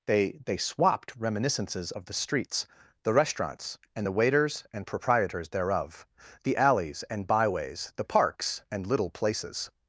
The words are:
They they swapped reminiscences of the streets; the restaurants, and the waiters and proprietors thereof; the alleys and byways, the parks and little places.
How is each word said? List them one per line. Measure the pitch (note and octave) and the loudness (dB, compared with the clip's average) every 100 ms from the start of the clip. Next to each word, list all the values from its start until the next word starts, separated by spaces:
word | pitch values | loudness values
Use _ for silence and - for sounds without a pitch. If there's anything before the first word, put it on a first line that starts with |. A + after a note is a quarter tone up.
| - | 2
They | G#2 G2 - - | 2 2 -2 -6
they | F#2+ | -4
swapped | - - F3+ - - | -4 2 2 2 -6
reminiscences | A#2+ A2+ G#2 C3 - G2 F#2+ F2 | -4 -2 0 0 -2 -4 -6 -8
of | - F#2 | -10 -8
the | |
streets; | - - C#3+ - - - - - _ | -8 -2 -2 -2 -6 -8 -16 -20 _
the | - | 2
restaurants, | A#2 D#3 - E2 - - - _ - | 4 4 -2 -4 -6 -14 -14 _ -4
and | G2 | 0
the | |
waiters | G2 A#2+ C#3+ D3+ - - | 4 4 4 2 -4 -10
and | G#2+ G2 | -12 -6
proprietors | G#2 - A#2+ F#2+ F2+ E2 | -4 2 2 2 -4 -4
thereof; | F#2+ F#2 F#2+ D2+ - - _ - - | -2 0 0 -2 -12 -20 _ -20 -6
the | C3+ A#2+ | -2 4
alleys | C3+ A#2 D#2+ C#2+ | 4 4 0 -8
and | - A2 F#2+ | -8 -6 0
byways, | A2 A2 F2 C2+ D#2 - | 2 4 0 -4 -8 -10
the | - | -8
parks | - G#3+ G2 - - - _ | 0 2 2 0 -8 -8 _
and | G#2 | -6
little | F#2+ C3+ F2+ | -2 0 -2
places. | - G#2+ A2 - - - _ | 0 -2 -2 -8 -10 -12 _